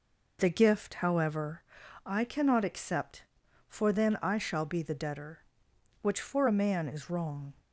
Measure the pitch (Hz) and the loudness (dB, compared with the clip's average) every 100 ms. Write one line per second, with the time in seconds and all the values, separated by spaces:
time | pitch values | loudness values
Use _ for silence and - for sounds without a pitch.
0 | _ _ _ - 185 165 220 175 - - | _ _ _ 0 0 6 4 4 -4 -4
1 | 180 175 156 156 151 165 _ - - - | 0 2 0 -2 -6 -8 _ -20 -20 -18
2 | - 202 240 294 277 233 196 - - 160 | -6 -4 -2 2 4 4 2 -6 -4 -2
3 | - - - _ _ _ _ - 214 202 | -4 -14 -20 _ _ _ _ 0 2 4
4 | 220 214 170 214 - 160 156 175 156 147 | 2 2 -2 -2 -2 -4 -2 -4 -4 -4
5 | 151 147 147 160 _ _ _ _ _ _ | -4 -6 -12 -16 _ _ _ _ _ _
6 | 202 202 - 277 269 202 202 185 151 147 | -2 -2 -2 2 4 4 2 0 -2 -6
7 | - 175 165 143 139 - _ | -4 -4 -4 -6 -12 -16 _